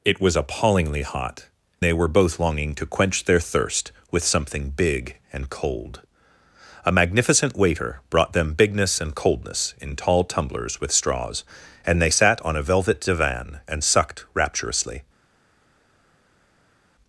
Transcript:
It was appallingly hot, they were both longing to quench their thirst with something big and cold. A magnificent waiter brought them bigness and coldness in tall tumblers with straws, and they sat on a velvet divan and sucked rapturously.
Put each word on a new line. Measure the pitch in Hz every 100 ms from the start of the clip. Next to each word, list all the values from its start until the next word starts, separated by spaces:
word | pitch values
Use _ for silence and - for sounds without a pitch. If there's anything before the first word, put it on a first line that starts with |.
It | 104 98
was | 95
appallingly | 82 71 - 113 95 78 73
hot, | 67 69 62 - - _ _ _
they | 85
were | 82 82
both | 80 90 -
longing | 82 76 73 76
to | -
quench | - 98 -
their | - 87
thirst | - 73 57 - - - _
with | 87
something | - 85 71 73 69
big | 69 85 67 62 - _
and | 71 65
cold. | - 73 58 53 - _ _ _ _ _ _ - - 87
A |
magnificent | 90 87 107 120 160 139 -
waiter | 95 80 58 60 _
brought | 82 -
them | 90 78
bigness | 78 107 101 95 -
and | 78 73
coldness | 95 65 - - - -
in | 71 69
tall | - 90
tumblers | 90 - 71 - 60 -
with | 67
straws, | - 76 64 58 52 - - - -
and | - 85
they | 82
sat | - 104 113
on | 82 78
a |
velvet | 73 92 95 104
divan | - 85 73 60 - 71 -
and | 78
sucked | - - - - -
rapturously. | - 76 - 58 58 58 60 - _ _ _ _ _ _ _ _ _ _ _ _ _ _ _ _ _ _ _